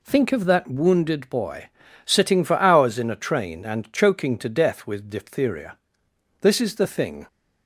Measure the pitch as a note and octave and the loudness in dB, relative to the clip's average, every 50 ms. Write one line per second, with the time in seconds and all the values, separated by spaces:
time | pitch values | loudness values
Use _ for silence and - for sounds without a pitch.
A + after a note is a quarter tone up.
0 | _ - - C#4+ C4+ - C4+ B3 F#3 F3 F3+ F3+ - - B2+ C3 D#3+ F3+ F#3 F3 | _ 0 2 2 2 2 0 -2 2 2 2 2 0 -4 -4 2 2 4 4 4
1 | E3 D3+ D#3+ D3 C3 _ - B2 G2+ D#2 C#2+ - - _ _ _ - - - - | 2 0 -4 -6 -6 _ -6 -4 -4 -4 -8 -12 -16 _ _ _ -20 -20 -20 -20
2 | _ - - G#3+ F#3 - G3+ F#3 E3+ - F#3 - F#3+ F#3+ F3 D3+ C3+ A#2+ G#2+ B2 | _ -2 0 0 2 2 2 0 2 0 0 4 6 6 6 6 6 4 0 -2
3 | A#2 A#2 G#2+ - - - D#3+ C#3 G2+ F2 D#2+ E2 G#2 A2 G#2+ A2+ G#2+ - - - | -4 -4 -6 -6 -4 -4 -4 -2 -2 -6 -10 -10 -8 -6 -6 -6 -6 -8 -2 2
4 | G#3 G3+ F#3+ - - C#3 A#2+ G#2 - A#2 A2 D#3 D#3+ D3 - - - - G#2 G2+ | 2 2 2 0 -4 -4 -4 -4 -6 -6 -2 0 0 0 -2 -6 -10 -10 -10 -10
5 | G#2 G#2 G#2 G2+ - - - - C3+ A#2 F#2 D2+ D2 - - _ _ _ _ _ | -8 -10 -10 -10 -10 -8 -6 -4 -4 -4 -4 -6 -12 -16 -20 _ _ _ _ _
6 | _ _ _ _ _ _ _ _ - G3+ G#3+ - A#3+ G#3 - - G3 - - - | _ _ _ _ _ _ _ _ 2 2 2 2 -4 -6 -2 -2 -4 -2 -2 -6
7 | C3+ F2 D2 D2 C#2+ _ _ _ _ _ _ _ _ | -6 -6 -6 -14 -16 _ _ _ _ _ _ _ _